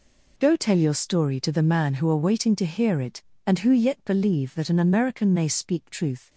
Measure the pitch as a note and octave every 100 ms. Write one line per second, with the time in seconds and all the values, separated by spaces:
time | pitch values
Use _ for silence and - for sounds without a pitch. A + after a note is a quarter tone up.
0 | _ _ _ _ C#4 E4 - F3+ D#3 D3
1 | - F3+ D3 C3 D#3+ D3+ D#3 E3 D3+ C3+
2 | D#3+ D#3 E3 A3 A#3 G3+ F3+ F3+ A#3 D#3
3 | B2 - - - - F3+ G#3+ B3+ A#3 C#4+
4 | - G3 G3+ E3 C3+ - D#3 E3+ F3 G3+
5 | B3+ - G3+ F3 D#3 - - E3+ _ -
6 | D#3 B2+ _